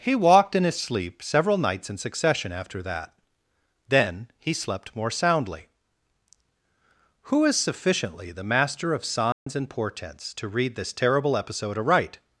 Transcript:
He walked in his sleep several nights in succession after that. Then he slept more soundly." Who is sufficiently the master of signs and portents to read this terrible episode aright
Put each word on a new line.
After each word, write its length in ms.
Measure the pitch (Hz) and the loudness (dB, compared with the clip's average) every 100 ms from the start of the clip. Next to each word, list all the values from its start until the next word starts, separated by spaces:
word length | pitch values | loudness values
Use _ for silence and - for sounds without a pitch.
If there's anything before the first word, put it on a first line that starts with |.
He 140 | - | 0
walked 400 | 262 175 190 196 | 4 8 8 6
in 80 | 190 | 2
his 160 | 180 - | 2 0
sleep 420 | - 113 90 - | -4 -2 -2 -8
several 380 | - 147 185 202 | 2 2 4 2
nights 280 | 117 95 - | 2 0 -6
in 120 | 101 | -8
succession 520 | 120 - 165 147 98 | -8 0 0 2 -4
after 300 | 90 92 98 | -8 -8 -8
that. 320 | 92 85 - _ _ _ _ _ _ _ - | -6 -8 -10 _ _ _ _ _ _ _ 2
Then 440 | 135 104 87 117 _ | 2 2 -4 -14 _
he 120 | - | -6
slept 440 | 165 - 98 - | -4 -4 -6 -6
more 160 | 113 113 | -6 -4
soundly." 560 | - 175 165 101 78 - _ _ _ _ _ _ _ _ _ _ _ _ _ _ _ - | 0 2 2 -2 -8 -14 _ _ _ _ _ _ _ _ _ _ _ _ _ _ _ -2
Who 160 | 285 | 2
is 100 | 302 | 2
sufficiently 760 | - - - 185 180 104 82 90 | 2 -2 -2 0 0 -4 -8 -12
the 120 | 87 | -8
master 520 | 101 123 143 - 170 | 0 2 2 -2 -4
of 100 | 151 | -4
signs 500 | - - 113 - - | -4 0 0 -2 -6
and 140 | 139 139 | -6 -6
portents 640 | - 107 - 85 - - | -4 -4 -6 -14 -14 -14
to 140 | - 107 | -10 -6
read 280 | 110 127 | -2 -2
this 160 | 107 92 | -4 -10
terrible 460 | - 123 139 143 120 | 0 2 4 2 -2
episode 400 | - 107 107 104 | -2 -6 -4 -2
aright 400 | 117 175 117 - _ _ | 2 2 2 -10 _ _